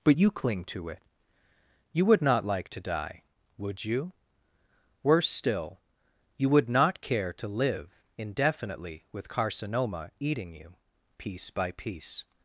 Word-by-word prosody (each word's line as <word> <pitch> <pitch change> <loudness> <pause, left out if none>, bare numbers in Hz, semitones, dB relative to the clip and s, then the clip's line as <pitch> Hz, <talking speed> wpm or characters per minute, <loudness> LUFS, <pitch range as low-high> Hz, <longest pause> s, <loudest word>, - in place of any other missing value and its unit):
"But 150 -2 +8
you 200 +7 +6
cling 115 - -2
to 85 -3 -7
it. - - -11 0.9
You 175 +3 +3
would 220 -3 +7
not 125 -7 +4
like 100 -3 -2
to - - -10
die, - - -5 0.3
would 100 +1 -6
you? 130 +11 -2 0.9
Worse 160 +4 +6
still, - - 0 0.6
you 135 - +2
would 145 -3 +6
not 140 +9 +4
care 100 -9 -1
to 110 - -8
live 110 -3 -2 0.2
indefinitely 105 - -2
with - - -11
carcinoma 105 -6 -2
eating 145 - -3
you 80 +3 -18 0.4
piece 95 -4 -2
by - - -2
piece." - - -7
115 Hz, 140 wpm, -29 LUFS, 95-145 Hz, 0.9 s, But